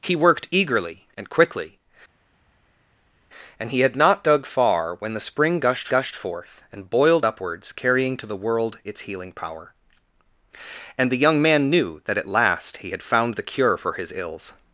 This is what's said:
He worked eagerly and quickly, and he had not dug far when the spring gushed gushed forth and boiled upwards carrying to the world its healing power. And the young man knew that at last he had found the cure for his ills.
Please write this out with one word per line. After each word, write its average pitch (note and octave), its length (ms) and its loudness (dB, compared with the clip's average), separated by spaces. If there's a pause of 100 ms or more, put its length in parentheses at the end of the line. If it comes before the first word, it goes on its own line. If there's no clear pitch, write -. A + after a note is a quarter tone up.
He F3+ 140 0
worked E3 360 4
eagerly A#2+ 640 0
and - 140 -14
quickly, - 500 0 (1800)
and A2+ 120 -8
he B2+ 100 0
had B2+ 160 2
not E3+ 260 4
dug D3 240 4
far F2 500 0
when A2 180 -8
the G#2+ 60 -6
spring D#3 400 0
gushed B2+ 280 0
gushed C3 260 0
forth - 480 -10 (100)
and G2 160 -14
boiled D3 380 4
upwards F#2+ 480 -4
carrying C3 460 0
to - 80 -12
the G#2 100 -6
world A2+ 480 -2
its - 180 -10
healing F#2 300 -10
power. E2 420 -12 (1200)
And B2+ 120 2
the B2+ 80 0
young D3 240 4
man D3 280 4
knew G2+ 360 0
that G2+ 120 0
at F#2+ 100 -4
last G2 500 0
he F2+ 120 -10
had F#2 120 -8
found A#2 320 0
the - 80 -6
cure A#2 360 0
for E2 160 -6
his F2+ 180 -8
ills. F2 420 -10 (200)